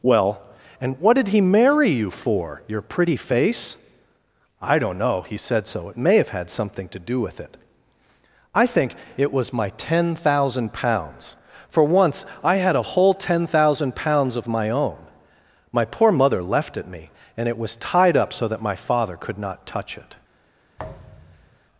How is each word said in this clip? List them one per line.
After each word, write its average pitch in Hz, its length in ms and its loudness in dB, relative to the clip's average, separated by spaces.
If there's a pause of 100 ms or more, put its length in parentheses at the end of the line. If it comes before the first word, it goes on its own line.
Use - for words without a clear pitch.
"Well, 104 400 4 (380)
and 135 200 -4
what 208 160 6
did 247 120 2
he 202 140 4
marry 240 480 4
you 113 200 0
for, 87 580 -4
your 107 140 -6
pretty 170 340 0
face?" 135 640 -2 (800)
"I 139 200 2
don't 98 180 -2
know; 101 240 0
he 104 160 -8
said 110 300 -2
so; 92 220 -8
it 98 80 -14
may 160 200 4
have 160 120 2
had 90 200 -6
something 101 400 -6
to 98 100 -12
do 117 200 -4
with 101 200 -6
it. - 160 -14 (1000)
I 214 100 4
think 147 300 0 (200)
it 135 160 0
was 131 220 -2
my 110 160 -2
ten 170 460 -2
thousand 135 580 0
pounds, 90 600 -4 (340)
for 160 140 4
once 165 420 2 (180)
I 180 120 2
had 185 200 0
a 120 140 -2
whole 185 240 4
ten 170 320 -2
thousand 151 500 0
pounds 143 400 0
of 120 120 -6
my 113 240 -2
own, 120 260 -2 (760)
my 120 140 0
poor 220 260 2
mother 131 300 2
left 107 360 -4
it 98 100 -8
me, 85 240 -16 (260)
and 117 100 -4
it 117 100 -4
was 113 200 -8
tied 180 400 2
up 110 160 2
so 117 160 -4
that 107 140 -4
my 104 140 -2
father 107 420 -2
could 95 220 -10
not 98 280 -10
touch - 320 -10
it. - 200 -20 (1600)